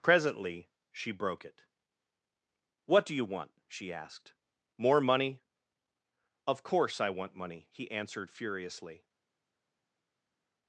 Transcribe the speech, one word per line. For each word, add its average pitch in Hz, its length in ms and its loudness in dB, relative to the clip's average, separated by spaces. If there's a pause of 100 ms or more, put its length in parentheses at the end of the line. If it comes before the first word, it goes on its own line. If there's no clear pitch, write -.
Presently 113 640 2 (260)
she - 180 -8
broke 95 340 -4
it. - 180 -20 (1200)
"What 196 200 6
do - 80 -8
you 131 120 0
want?" 92 260 -6 (160)
she 92 240 -12
asked. - 420 -14 (440)
"More 135 240 6
money?" 131 400 2 (1040)
"Of 135 160 -2
course 160 380 2
I 104 80 2
want 95 260 -6
money," 87 340 -10
he - 220 -12
answered 104 400 -8
furiously. 90 720 -10 (1700)